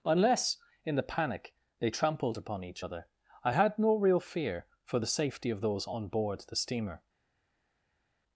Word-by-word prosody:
Unless, 200 Hz, +10 st, +5 dB, 0.3 s
in 155 Hz, -2 st, -2 dB
the 130 Hz, -, +2 dB
panic, -, -, -3 dB, 0.3 s
they 115 Hz, -, +1 dB
trampled 150 Hz, -5 st, 0 dB
upon 105 Hz, -2 st, -7 dB
each 90 Hz, 0 st, -9 dB
other, -, -, -9 dB, 0.3 s
I 125 Hz, -, +2 dB
had 205 Hz, -, +4 dB
no 220 Hz, 0 st, +5 dB
real 190 Hz, -4 st, +5 dB
fear 150 Hz, -, -4 dB, 0.2 s
for 125 Hz, -, 0 dB
the 115 Hz, -, -1 dB
safety 130 Hz, -2 st, 0 dB
of 110 Hz, -4 st, -3 dB
those 105 Hz, -3 st, 0 dB
on 110 Hz, -4 st, -5 dB
board 105 Hz, -1 st, -2 dB
the -, -, -11 dB
steamer. 110 Hz, -, -2 dB
125 Hz, 165 wpm, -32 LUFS, 105-170 Hz, 0.3 s, Unless